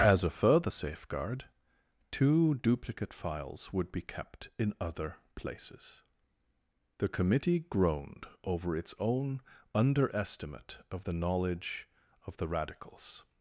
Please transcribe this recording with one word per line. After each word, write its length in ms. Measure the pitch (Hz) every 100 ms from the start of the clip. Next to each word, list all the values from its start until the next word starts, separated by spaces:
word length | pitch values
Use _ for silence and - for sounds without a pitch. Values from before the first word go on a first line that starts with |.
As 220 | 107 95
a 80 | 87
further 400 | - 107 156 175
safeguard, 800 | - 73 76 - 73 82 131 - _ _ _ _ _ _
two 440 | - 139 160 160
duplicate 580 | 139 110 123 - - 104
files 640 | - 87 76 69 - -
would 180 | 95 87
be 80 | 95
kept 480 | - - - - - -
in 160 | 107 -
other 380 | 87 80 78 - _ -
places. 680 | - 113 - - - - _ _ _ _ _ _ _ _ _ _
The 100 | 101
Committee 500 | - 90 127 175 175
groaned 680 | 160 98 87 76 71 - - - -
over 320 | 87 87 80
its 180 | - -
own 440 | 107 127 139 135 _ - _ 107
underestimate 1000 | 127 139 135 104 101 - 76 64 - - -
of 180 | 90
the 80 | 92
knowledge 760 | 85 87 92 92 90 - - - _ _ _ -
of 100 | -
the 100 | 82
radicals. 760 | 82 76 - - - - - _ _